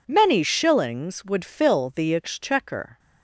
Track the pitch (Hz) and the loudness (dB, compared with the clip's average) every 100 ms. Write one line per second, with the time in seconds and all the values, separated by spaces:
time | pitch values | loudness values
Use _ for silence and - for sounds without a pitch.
0 | - 330 415 226 147 - 330 277 127 120 | 0 2 4 4 0 0 2 2 0 -4
1 | 165 - 190 196 - - 302 175 127 147 | -8 -10 -6 -6 -6 0 2 2 -2 -4
2 | 160 165 - - - 269 - 117 - - | -2 -2 -4 -12 -4 -4 -4 -12 -12 -18
3 | _ _ | _ _